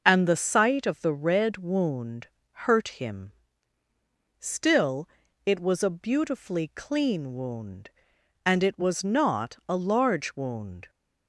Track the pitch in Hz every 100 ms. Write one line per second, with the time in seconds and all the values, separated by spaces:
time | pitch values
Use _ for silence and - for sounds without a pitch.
0 | 190 185 175 170 - 226 220 269 208 156
1 | 165 143 160 190 220 202 175 190 170 127
2 | 117 117 - _ _ - - 226 - -
3 | 120 98 98 _ _ _ _ _ _ _
4 | _ _ _ _ - - 311 302 147 131
5 | 165 _ _ _ - 190 175 180 202 170
6 | 220 277 311 262 - 175 156 - - 294
7 | 285 180 135 127 127 117 104 92 104 _
8 | _ _ _ _ 185 185 190 185 180 175
9 | 196 247 277 110 113 - - 185 185 220
10 | 262 170 - - 135 113 104 90 - _
11 | _ _